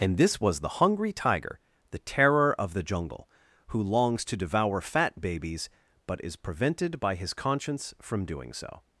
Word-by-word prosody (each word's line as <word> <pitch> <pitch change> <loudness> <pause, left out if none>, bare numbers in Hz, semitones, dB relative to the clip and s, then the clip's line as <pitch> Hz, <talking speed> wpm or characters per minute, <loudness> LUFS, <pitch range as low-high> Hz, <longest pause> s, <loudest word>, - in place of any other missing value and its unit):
And 95 -2 +2
this 185 -3 +5
was 100 -8 +2
the 75 0 -6
Hungry 210 +4 +4
Tiger, - - 0 0.3
the - - -8
terror 145 +1 +5
of 100 -4 -3
the 95 - -2
jungle, 85 -1 -6 0.4
who 110 - -2
longs 115 +3 +2
to - - -3
devour 100 +1 0
fat 85 - +1
babies 80 -2 -5 0.4
but - - -5
is 85 -1 -8
prevented 165 - -2
by 100 -2 0
his 90 -3 -5
conscience 140 +1 -3
from 105 -5 -4
doing 70 -8 -9
so. - - -11
100 Hz, 175 wpm, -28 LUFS, 85-140 Hz, 0.4 s, this